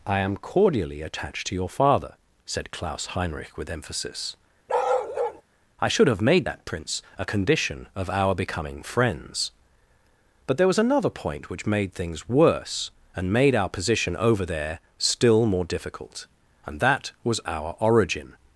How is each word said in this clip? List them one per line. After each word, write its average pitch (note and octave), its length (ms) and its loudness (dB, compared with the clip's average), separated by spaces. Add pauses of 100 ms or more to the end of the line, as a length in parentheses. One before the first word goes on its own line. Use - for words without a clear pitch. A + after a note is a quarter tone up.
"I G2 140 0
am G2 180 0
cordially G#2 640 2
attached - 460 -8
to - 80 -4
your F2+ 140 -2
father," C#3 460 2 (320)
said - 240 -6
Klaus D#2 360 -8
Heinrich E2 480 -4
with - 140 -8
emphasis. - 640 -10 (1400)
"I A2+ 80 0
should G#3 180 4
have G#2 160 2
made D3 240 4
that, - 220 -8
Prince, - 360 -8 (160)
a F#2+ 80 -4
condition F#2+ 720 -2
of F#2+ 140 -4
our G2 260 2
becoming D2 480 -6
friends. - 680 -2 (920)
But C3 100 0
there F#3 120 4
was F#3 100 2
another A#3 320 4
point - 400 -6
which F2 160 -8
made G#2 280 0
things E2+ 340 -8
worse, B2 600 2 (240)
and F#2 180 -2
made C3 220 4
our G2 140 2
position F#2+ 480 -2
over G2 300 2
there D#2+ 340 -6 (160)
still A2+ 480 4
more F2+ 220 2
difficult, - 600 -10 (380)
and - 160 -8
that C3 320 0 (100)
was A#2 180 0
our D#2+ 400 -6
origin." F#2 560 2 (200)